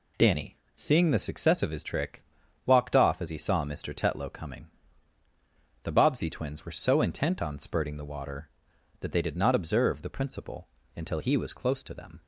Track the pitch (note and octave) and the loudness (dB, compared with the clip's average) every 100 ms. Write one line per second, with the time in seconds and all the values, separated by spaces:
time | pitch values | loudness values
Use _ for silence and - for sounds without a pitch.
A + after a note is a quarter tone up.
0 | _ _ A#2 D2+ - _ _ - - D#3 | _ _ 2 2 -4 _ _ -6 2 4
1 | F3 A2 - - D#3 F3 E2 D2+ - D#2+ | 4 2 0 2 2 4 0 -2 -4 -4
2 | D2 - _ _ _ _ - B2+ - C#3+ | -4 -8 _ _ _ _ 4 4 6 4
3 | G2 - E2+ D#2+ - F2+ C#2+ D2 - - | 4 2 -4 -4 0 0 0 -6 -8 -2
4 | G2+ - C#2+ - D2+ B1+ D#2+ _ _ _ | -2 -2 -8 -8 -10 -10 -16 _ _ _
5 | _ _ _ _ _ _ _ _ - D#2+ | _ _ _ _ _ _ _ _ 0 4
6 | D3 C3+ D#2+ - D2+ D2+ - - - D3 | 4 2 -4 -4 -6 -6 -8 -4 2 2
7 | G#2 - D#3 F3+ D#2 C#2+ - E2+ D2 D2 | 2 0 -2 -2 -4 -6 -4 -2 -2 -6
8 | D2 D2 C#2 C#2 D2 _ _ _ _ _ | -6 -6 -6 -8 -10 _ _ _ _ _
9 | F2+ F2 D#2+ D2+ G#2 C3 D#2+ G#2+ A#2+ D2 | -2 0 0 2 2 2 0 2 2 0
10 | - - C3+ - - - - _ _ - | -6 -4 -4 -4 -8 -12 -12 _ _ -10
11 | E2 D#2+ F2+ C#3 C#2+ - B2 C#3 - D#2 | -4 -2 0 0 0 -4 -2 -2 -6 -12
12 | - D2+ | -12 -16